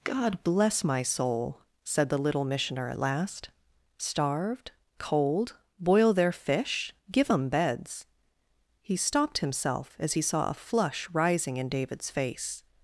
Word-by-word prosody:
"God 235 -9 -1
bless 210 +5 +3
my 130 -1 +1
soul!" 125 -1 -1 0.2
said 150 -3 +1
the 145 - +1
Little 145 0 0
Missioner 130 -2 -2
at - - -7
last. 150 +9 -3 0.5
"Starved? 160 - -2 0.3
Cold? 150 +9 0 0.2
Boil 200 +6 +7
their 175 -3 +4
fish? 175 - -1 0.2
Give 275 +1 +3
'em 135 -1 +2
beds!" - - -1 0.7
He 195 -3 -3
stopped 295 +9 +2
himself 135 -3 -2
as 155 - 0
he 160 - +1
saw 155 0 +1
a - - -4
flush 190 - -1
rising 165 -5 +1
in 130 0 -3
David's 130 0 -4
face. 130 -4 -4
155 Hz, 140 wpm, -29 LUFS, 135-195 Hz, 0.7 s, Boil